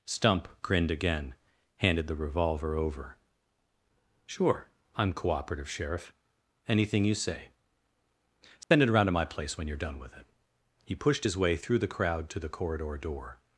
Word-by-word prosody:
Stump - - +3
grinned 85 -4 +2
again, 75 -5 -1 0.4
handed 85 -5 +3
the 80 - -4
revolver 80 0 -1
over. 80 -3 -4 1.1
"Sure. - - 0 0.3
I'm 95 -3 +1
cooperative, 70 -3 -3
Sheriff. 75 - -6 0.5
Anything 105 -2 +3
you 105 +1 +3
say. 105 +1 -4 1.1
Send 165 -3 +6
it 135 - +6
around 110 -3 +6
to - - +2
my 85 -2 +2
place - - -6
when 80 - -6
you're 75 -1 -6
done - - -6
with - - -16
it." - - -21 0.6
He - - -6
pushed 145 -4 +2
his 105 -5 0
way 85 -3 +3
through 120 +7 +1
the 100 - 0
crowd 85 -4 -2
to - - -6
the 80 - -7
corridor 80 -3 -5
door. 70 -6 -9
85 Hz, 160 wpm, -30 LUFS, 80-100 Hz, 1.1 s, Send